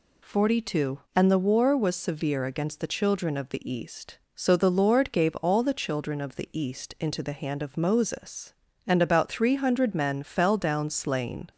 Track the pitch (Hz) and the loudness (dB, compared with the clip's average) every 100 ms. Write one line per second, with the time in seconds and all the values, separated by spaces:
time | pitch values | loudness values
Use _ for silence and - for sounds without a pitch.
0 | _ _ - 202 214 233 226 165 139 - | _ _ -4 0 2 0 0 -2 -2 -4
1 | _ - 190 190 190 214 254 285 196 - | _ 4 6 6 4 4 4 2 0 -2
2 | - 151 151 139 131 131 147 - 156 - | -4 -2 -2 -2 -4 -4 -6 -4 -8 -2
3 | 202 202 170 139 135 - - 123 160 - | 0 0 -2 -4 -6 -8 -6 -8 -8 -14
4 | - - _ - - 180 190 180 202 240 | -18 -20 _ -4 2 4 4 4 4 4
5 | 277 180 160 - 170 208 254 269 - 151 | 2 0 0 0 0 2 0 -2 -4 -4
6 | 147 147 143 - - 156 131 127 - - | -4 -6 -6 -8 -8 -6 -6 -6 -14 -6
7 | 160 147 143 143 139 143 143 - 165 233 | -4 -4 -6 -6 -6 -6 -6 -2 2 2
8 | 220 - - - - _ _ _ - 180 | 0 -6 -12 -16 -18 _ _ _ 0 2
9 | 170 165 - - 233 277 262 247 254 165 | 4 2 2 0 0 2 0 2 0 0
10 | 143 139 139 - 180 214 160 151 151 - | -2 -2 -4 0 2 2 0 -2 -2 -4
11 | - 131 120 98 - | -2 -2 -4 -8 -12